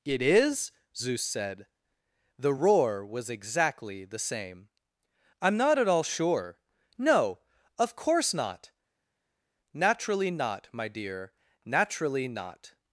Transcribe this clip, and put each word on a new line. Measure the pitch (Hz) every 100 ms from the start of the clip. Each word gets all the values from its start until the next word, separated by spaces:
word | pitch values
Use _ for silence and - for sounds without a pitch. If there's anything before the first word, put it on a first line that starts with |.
"It | - 135
is?" | 127 196 285 277 - _ _ -
Zeus | 120 120
said. | - 113 101 95 101 _ _ _ _ _ _
The | _ 139
roar | 135 180 202 123 101 101
was | 120 117
exactly | 113 104 143 160 - 110 98 95
the | 110
same. | - 113 92 90 104 _ _ _ _ _ _ _
"I'm | 185 214
not | 277 294
at | 208
all | 170
sure. | 156 - 165 143 90 - _ _ _ -
No! | 277 247 107 90 _ _ _ -
Of | 233 -
course | - 339 -
not. | 165 110 90 - _ _ _ _ _ _ _ _ _ _
Naturally | 143 190 226 - 196 190
not, | 170 123 98 -
my | 117 110
dear. | 110 98 92 95 _ _ _
Naturally | 113 139 208 - 156 135 127
not." | 110 92 - - _ _